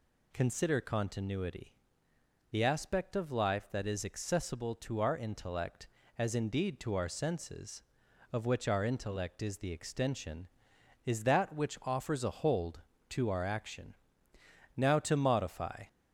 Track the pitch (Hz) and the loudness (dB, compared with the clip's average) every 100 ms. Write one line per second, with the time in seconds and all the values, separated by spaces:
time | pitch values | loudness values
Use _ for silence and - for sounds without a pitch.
0 | _ _ _ - 127 - 170 139 - 110 | _ _ _ 0 0 2 2 2 0 -2
1 | 101 - 98 98 90 - - _ _ _ | 0 -2 -4 -2 -2 -6 -16 _ _ _
2 | _ _ _ _ _ 110 120 151 - 190 | _ _ _ _ _ 2 2 2 0 -2
3 | - 202 160 120 101 101 - 101 101 104 | 0 -4 0 2 4 2 -2 -2 -2 -2
4 | 98 - - 175 - 123 117 113 - 110 | -4 -6 0 0 0 -4 -4 -6 -4 0
5 | 110 156 113 104 92 87 87 _ - _ | 2 0 -4 -6 -4 -4 -4 _ -20 _
6 | _ - 117 117 110 127 202 139 120 95 | _ -4 0 0 0 0 0 -2 -2 0
7 | 87 - 147 170 - 50 95 - _ _ | 0 -2 -2 -2 -8 -12 -12 -14 _ _
8 | _ _ - 120 117 123 - 101 107 127 | _ _ -6 -2 0 0 2 2 2 0
9 | 107 95 90 - 107 95 95 80 - - | -4 -4 -4 -2 -4 -4 -6 -6 -8 -2
10 | 131 135 80 80 92 _ _ _ _ _ | -2 -2 -8 -10 -12 _ _ _ _ _
11 | - 113 113 156 196 151 147 - - 131 | -2 2 4 4 4 -2 -4 -4 -4 -4
12 | - 143 117 - 156 110 85 - - _ | -2 -2 -2 2 2 2 0 -8 -20 _
13 | _ - 117 92 92 107 - - 95 - | _ -2 0 2 0 -2 -6 -14 -16 -20
14 | _ _ _ - - - - - 135 151 | _ _ _ -20 -20 -20 -12 2 4 4
15 | - 147 135 117 92 - 85 - - _ | 4 4 6 4 2 -4 -6 -6 -16 _
16 | _ | _